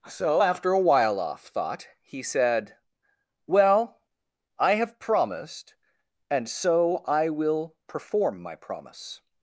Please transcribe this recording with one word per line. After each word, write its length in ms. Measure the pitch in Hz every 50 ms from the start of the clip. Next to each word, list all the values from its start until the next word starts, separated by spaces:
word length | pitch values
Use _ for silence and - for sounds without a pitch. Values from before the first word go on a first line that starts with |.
| _ -
So 340 | - - 190 160 147 180
after 300 | 202 180 180 - - 185
a 80 | 185 190
while 400 | 185 170 147 131 117 110 104 98
off 300 | 87 78 69 - - -
thought 400 | _ 104 85 80 110 - - - _ _
he 220 | _ _ - 135
said: 540 | 123 - - 139 123 120 120 113 107 101 - _ _ _ _ _ _ _ _ _ _ _ _ _ _ -
"Well, 500 | 170 202 196 196 196 214 233 - _ _ _ _ _ _ _ _ _ _ _ _ _
I 200 | - 135 175 208
have 240 | 214 226 214 _ _
promised, 760 | - - 220 190 131 104 90 78 - - - - - - _ _ _ _ _ _ _ _ _ _ _ _
and 180 | 143 131 117 113
so 500 | - - - 180 165 170 170 170 180 180
I 300 | - - 147 156 160 165
will 480 | 156 151 156 156 156 156 160 160 _ _ _ -
perform 520 | - 151 - - - - 202 147 101 90
my 140 | 87 87 80
promise. 680 | - - - 98 80 71 64 - - - - - - _ _ _ _